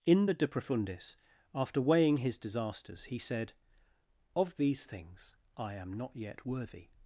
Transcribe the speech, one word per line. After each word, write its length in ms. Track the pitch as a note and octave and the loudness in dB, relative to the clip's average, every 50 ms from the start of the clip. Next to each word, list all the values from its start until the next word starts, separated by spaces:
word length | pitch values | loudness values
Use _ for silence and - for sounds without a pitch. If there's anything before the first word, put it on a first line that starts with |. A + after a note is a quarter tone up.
| _ | _
In 220 | E3 F3 G3 G3+ | 8 8 8 8
the 80 | G3+ F3+ | 4 4
"De 140 | - D#3 | 2 0
Profundis," 680 | C#3+ - - - - C#3 A#2 G#2 F#2+ F2+ - - - - _ _ _ _ _ _ _ - | 0 0 -6 -2 0 0 0 0 -2 -4 -10 -12 -18 -20 _ _ _ _ _ _ _ -4
after 280 | C3+ C3 - - C#3+ | -4 -4 0 0 0
weighing 360 | B2+ C#3 D#3+ E3+ E3 D#3 D3 | 4 6 6 6 6 6 4
his 200 | C#3 A#2+ C3 A2 | 2 0 -2 -4
disasters, 680 | - - G#2+ G2+ A#2+ A2+ G#2+ G2+ - - - F#2 - - | -2 -8 -6 -4 -2 -4 -4 -6 -8 -14 -14 -16 -16 -10
he 140 | - B2+ A#2 | -10 -8 -8
said: 340 | - - A#2+ A2+ A2 A2 - _ _ _ _ _ _ _ _ _ _ _ _ _ _ _ _ | -4 -4 -4 -4 -4 -6 -10 _ _ _ _ _ _ _ _ _ _ _ _ _ _ _ _
"Of 200 | E3+ F#3+ F3+ - | 0 0 0 0
these 300 | - D3 C#3+ C3+ - - | 0 2 2 2 0 -6
things 500 | - A2+ F#2 D#2+ E2 F2+ - - - _ _ _ _ _ | -12 -12 -14 -14 -16 -18 -20 -20 -20 _ _ _ _ _
I 180 | - A2+ G#2 G2+ | -8 -6 -6 -6
am 180 | G2 F2+ F#2 F#2+ | -8 -8 -8 -6
not 220 | G#2+ B2+ - _ | -6 -8 -8 _
yet 320 | - A2 G2+ - - - | -10 -10 -10 -10 -10 -8
worthy." 440 | B2 B2+ C3 A#2+ - - - - - _ - - | -6 -6 -6 -6 -8 -12 -18 -20 -20 _ -20 -20